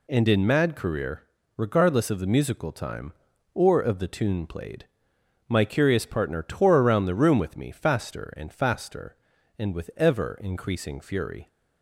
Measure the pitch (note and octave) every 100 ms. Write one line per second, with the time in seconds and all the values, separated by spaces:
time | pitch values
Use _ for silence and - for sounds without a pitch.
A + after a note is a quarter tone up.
0 | - C3 A2 G2+ G2 C#3+ E3+ C#3+ F#2 D2+
1 | C2 D2 _ _ _ - A2 E3+ F3+ C3
2 | - G2 F#2+ B2 C#3 A2 D#2+ - C#2 A1+
3 | C2+ - _ _ _ - F#3 E3 B2 F#2+
4 | F#2 - G#2+ F#2 D#2+ - G#1 - - _
5 | _ _ _ _ _ A#2 G#2 - C#3+ A#2
6 | - A2+ F2 E2 - - G3 D#3+ A#2+ A2
7 | F#2 F2+ E3 B2+ E2 - B1+ - D#3 B2
8 | - - - - D#2 - C3 - - -
9 | - _ _ _ _ - G#2 E2+ E2 -
10 | D#3+ A2+ C#2 - G2 F#2 - F2+ - C#2
11 | - F#2+ B1+ G1+ - _ _ _